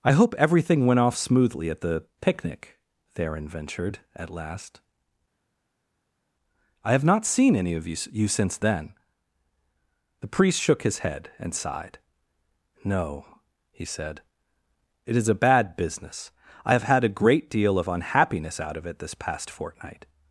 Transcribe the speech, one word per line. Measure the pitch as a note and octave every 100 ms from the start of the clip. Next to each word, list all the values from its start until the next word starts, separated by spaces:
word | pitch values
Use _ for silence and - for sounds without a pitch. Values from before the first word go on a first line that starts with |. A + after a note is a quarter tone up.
"I | C3
hope | C#3+ A#3 -
everything | D3+ E3+ E3 D#3+ B2
went | B2
off | A#2+
smoothly | - - B2+ A#2+ - E2
at | D#2+
the | F2 D#2+ - _
picnic," | - F3+ E2 - - _ _ _ _
Theron | - D#2+ D#2 D2+
ventured, | D#2+ D2+ - F#2 F#2+ _
at | - E2+
last. | E2+ D#2 E2 - _ _ _ _ _ _ _ _ _ _ _ _ _ _ _ _ _ _ _ _ _
"I | A2
have | C3+
not | D#3 G#3+ -
seen | - C4+ B2+
any | F2+
of | E2
you | E2 E2 -
you | G#2+ G#2
since | - F#2+ -
then." | G#2+ F#2+ D#2 _ _ _ _ _ _ _ _ _ _ _ _ _
The | A2
priest | - F#3+ -
shook | - D3+
his | A#2 -
head | - C#2 - -
and | F2
sighed. | - D2+ C#2+ F2 - _ _ _ _ _ _ _ _
"No," | G2 G2 D#2 C#2+ - _ _ _ _
he | _ E2
said. | - D2+ D2+ _ _ _ _ _ _ _ _ -
"It | A#2+
is | A2
a | G2
bad | B2 C3 G#2 -
business. | E2+ - - - - _ _ -
I | -
have | A#2+
had | - B2+
a | A#2 G2+
great | A#2 D3 -
deal | A2 G#2 F#2+
of | F2
unhappiness | F2+ F2 C3+ D#3+ E2+ D#2+ -
out | D#2
of | D#2
it | E2+ D#2+
this | D#2+
past | - - D#2+ -
fortnight. | - E2 _ D2+ - - _ _